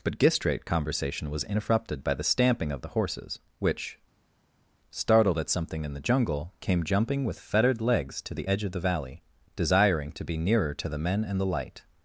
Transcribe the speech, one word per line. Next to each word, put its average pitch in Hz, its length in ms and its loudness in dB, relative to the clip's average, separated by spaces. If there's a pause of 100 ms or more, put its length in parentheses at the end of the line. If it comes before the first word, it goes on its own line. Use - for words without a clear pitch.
But - 140 -2
gistrate - 480 2
conversation 73 640 -2
was 76 140 -4
interrupted 104 600 -2
by 71 120 0
the - 80 -6
stamping 120 480 0
of 67 100 -4
the - 140 -12
horses, - 440 -4 (200)
which, - 400 -2 (920)
startled 104 480 4
at 78 120 -2
something 80 340 -2
in 71 80 -4
the 71 80 -6
jungle, 85 600 0
came 90 220 0
jumping 113 420 0
with 90 140 -4
fettered 113 420 2
legs 95 420 0
to - 120 -8
the 78 140 -4
edge 98 180 0
of 92 80 -2
the 92 80 -4
valley, 82 420 -2 (340)
desiring 87 580 4
to - 100 -8
be 80 140 -4
nearer 82 360 2
to - 160 -6
the 76 100 -4
men 95 260 0
and 98 160 -2
the 95 60 0
light. 71 360 -4 (220)